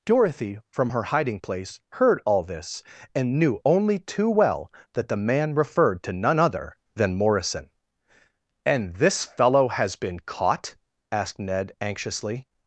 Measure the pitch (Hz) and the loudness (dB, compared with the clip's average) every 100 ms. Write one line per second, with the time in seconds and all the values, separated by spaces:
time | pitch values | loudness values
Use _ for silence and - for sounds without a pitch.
0 | - 247 202 - 104 101 _ - 123 117 | 2 4 4 0 -8 -8 _ -2 0 0
1 | 101 147 139 104 - 92 95 - _ - | 0 0 0 -6 -6 -8 -8 -16 _ 2
2 | 254 185 - 101 87 80 - - - - | 4 4 2 2 0 -10 -10 -14 -16 -20
3 | - 139 127 139 160 104 139 180 208 202 | -6 -2 0 2 2 2 2 2 2 -2
4 | - - 220 208 165 76 - - _ - | -4 -2 0 4 2 0 -8 -18 _ -6
5 | 113 104 107 135 156 147 143 - 143 90 | -2 -2 0 0 0 0 0 2 2 2
6 | - 92 113 156 156 85 69 - _ - | -6 -2 0 2 2 0 -10 -16 _ -2
7 | 101 92 107 101 87 - 73 _ _ _ | 0 2 2 2 -2 -8 -12 _ _ _
8 | _ _ _ _ _ _ - 139 95 87 | _ _ _ _ _ _ -2 -2 -2 0
9 | 165 - - - 123 135 127 - 107 - | 0 0 -8 2 4 4 2 0 -4 -4
10 | 101 87 - - 92 147 - - _ _ | -8 -8 -12 -2 0 0 -6 -18 _ _
11 | _ 107 95 - 98 95 98 - 104 101 | _ -4 -4 -6 -4 -4 -4 -6 -6 -6
12 | 113 - 104 123 - _ | -8 -6 -6 -8 -12 _